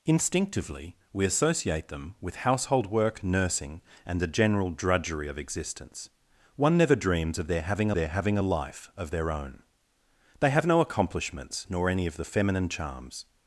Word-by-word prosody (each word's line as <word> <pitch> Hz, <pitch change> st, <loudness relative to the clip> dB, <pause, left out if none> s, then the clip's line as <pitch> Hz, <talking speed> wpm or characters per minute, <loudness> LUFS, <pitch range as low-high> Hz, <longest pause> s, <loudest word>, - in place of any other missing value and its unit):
Instinctively 160 Hz, -, 0 dB, 0.2 s
we 95 Hz, 0 st, +1 dB
associate 150 Hz, -, +1 dB
them 75 Hz, +6 st, -11 dB
with 90 Hz, -2 st, -8 dB
household 130 Hz, -2 st, +2 dB
work, 110 Hz, +1 st, 0 dB
nursing, 90 Hz, -4 st, -1 dB, 0.2 s
and 90 Hz, 0 st, -3 dB
the 90 Hz, -, 0 dB
general 100 Hz, +2 st, +2 dB
drudgery 80 Hz, -3 st, -1 dB
of 70 Hz, 0 st, -9 dB
existence. 75 Hz, -, -8 dB, 0.5 s
One 150 Hz, +4 st, +4 dB
never 165 Hz, -4 st, +7 dB
dreams 85 Hz, -7 st, 0 dB
of -, -, -5 dB
their 85 Hz, -2 st, 0 dB
having 100 Hz, +5 st, 0 dB
their 80 Hz, -4 st, 0 dB
having 100 Hz, +4 st, 0 dB
a -, -, +2 dB
life 90 Hz, -7 st, -3 dB
of -, -, -8 dB
their 80 Hz, -2 st, -2 dB
own. 70 Hz, -4 st, -7 dB, 0.8 s
They 145 Hz, -, +5 dB
have 160 Hz, +4 st, +3 dB
no 165 Hz, -1 st, +6 dB
accomplishments, 100 Hz, -, -2 dB
nor 90 Hz, 0 st, 0 dB
any 90 Hz, -1 st, 0 dB
of 80 Hz, -3 st, -5 dB
the -, -, -6 dB
feminine 95 Hz, -4 st, 0 dB
charms. 65 Hz, -8 st, -8 dB
95 Hz, 165 wpm, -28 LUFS, 80-110 Hz, 0.8 s, never